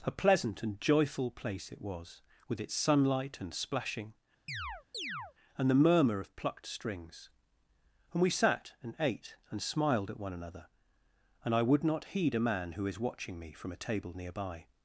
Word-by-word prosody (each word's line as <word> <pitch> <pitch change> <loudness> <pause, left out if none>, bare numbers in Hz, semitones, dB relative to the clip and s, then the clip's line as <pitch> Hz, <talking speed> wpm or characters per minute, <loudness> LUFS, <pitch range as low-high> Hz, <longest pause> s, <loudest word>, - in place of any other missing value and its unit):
A - - -1
pleasant 175 - +3
and 105 -3 -4
joyful 145 -4 +3
place 100 -4 -7
it - - -14
was, 90 -4 -9 0.3
with - - -3
its - - -6
sunlight 135 -2 +3
and 90 -4 -8
splashing, 110 +7 -3 1.5
and 135 -1 +3
the 130 - +6
murmur 140 - +7
of 95 - -12
plucked - - -5
strings. 85 -1 -8 0.8
And 170 +1 +1
we 185 - +6
sat - - +3
and - - -9
ate - - -1
and 105 -2 -6
smiled 145 -7 +1
at - - -10
one 100 -2 -6
another, 85 +1 -11 0.8
and 115 - +1
I 115 - +5
would 140 +5 +5
not 155 -1 +1
heed 165 -10 0
a 115 - +2
man 95 -7 0
who 100 +1 -3
is 100 - -4
watching 115 -7 -5
me 80 -2 -12
from 90 +6 -9
a - - -11
table 100 -7 -4
near 90 -1 -9
by. 95 -5 -7
110 Hz, 180 wpm, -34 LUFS, 95-140 Hz, 1.5 s, murmur